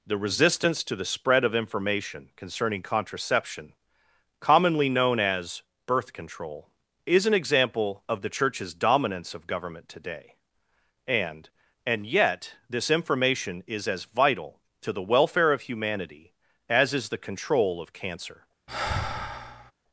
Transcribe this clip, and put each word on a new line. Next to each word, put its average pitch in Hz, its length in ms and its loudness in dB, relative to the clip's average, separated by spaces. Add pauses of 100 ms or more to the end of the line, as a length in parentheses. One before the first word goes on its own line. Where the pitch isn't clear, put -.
The 104 120 0
resistance 135 680 2
to 117 100 -4
the 92 100 -6
spread 131 380 2
of 113 100 2
information 101 800 -4
concerning 101 460 -4
contraception, 98 920 -2 (640)
commonly 156 500 4
known 127 300 2
as 92 420 -2 (240)
birth 127 260 0
control, 80 580 -12 (360)
is 190 220 4
an 220 80 4
example 120 760 2
of 104 140 -2
the 107 60 -4
Church's 110 440 -2
dominance 107 600 2
of 80 100 -14
government 87 420 -6
today; 78 500 -12 (680)
and 85 440 -2 (360)
and 113 200 -2
yet 120 480 0 (160)
this 117 200 -4
information 131 760 0
is 107 220 -4
as 90 160 -4
vital 113 560 0 (180)
to 110 140 -6
the 98 80 -4
welfare 151 500 4
of 135 100 0
humanity 101 680 -6 (380)
as 127 240 4
is 127 160 -4
the 107 80 -4
control 98 640 0
of 80 120 -12
cancer. - 540 -12 (1500)